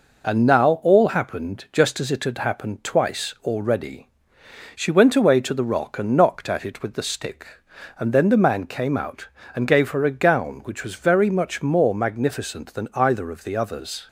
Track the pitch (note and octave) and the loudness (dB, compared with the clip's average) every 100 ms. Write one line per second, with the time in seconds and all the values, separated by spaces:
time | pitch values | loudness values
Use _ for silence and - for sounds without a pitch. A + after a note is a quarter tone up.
0 | _ _ G#2+ G#2+ B2 C3 C3+ D#3+ E3+ G3+ | _ _ -2 2 4 6 4 2 4 4
1 | G#3+ F3+ C3+ F2+ E2+ G2+ - - D3+ - | 4 -2 -6 -8 -10 -10 -6 0 0 0
2 | C3+ C3+ C3+ A#2+ A#2+ - A2 G2+ - E3 | -6 -4 -4 -4 -6 -4 -8 -10 -2 0
3 | A#2 - - - - A2 G#2+ G#2+ D2 C2 | 0 -4 -10 -8 -6 -4 -2 -2 -4 -16
4 | _ _ _ _ - - - - - E3 | _ _ _ _ -20 -20 -20 -8 0 6
5 | B3 C#4 F#3+ C3 C3 C3 A#2+ F#2 D2+ - | 6 6 4 4 0 -4 -2 -4 -6 -8
6 | G#2 C3+ F3 - - F2+ G2 - G#2+ - | -2 4 4 2 -8 -8 -8 -10 -10 -8
7 | - - - - - - _ - - - | -8 -10 -12 -14 -20 -20 _ -20 -20 -6
8 | A#2 C3 F#3 A#3 F3 G2+ F2+ - B2+ C3 | 0 2 4 4 4 0 -6 -6 -2 -2
9 | D2+ - - _ - - A#2+ C#3+ C#3 C#3 | -4 -12 -20 _ -12 -6 2 2 2 -2
10 | C#3+ C3 E3+ D3+ D2+ C2+ - A2 A2 F#2+ | -2 2 2 2 -2 -10 -14 -12 -12 -2
11 | E3+ F#3 G#3 F#3 E3+ - C#3+ E3+ C3 G2+ | 2 2 2 0 -4 -4 -2 2 2 2
12 | A2+ A2 C3+ - - - - - G#2+ - | -4 -2 -4 -4 -10 -12 -12 -10 -8 0
13 | B2+ A2+ E2 D#2+ - G#2 A2+ C#2+ C2+ - | 0 0 -6 -10 -6 -6 -4 -8 -10 -14
14 | - | -14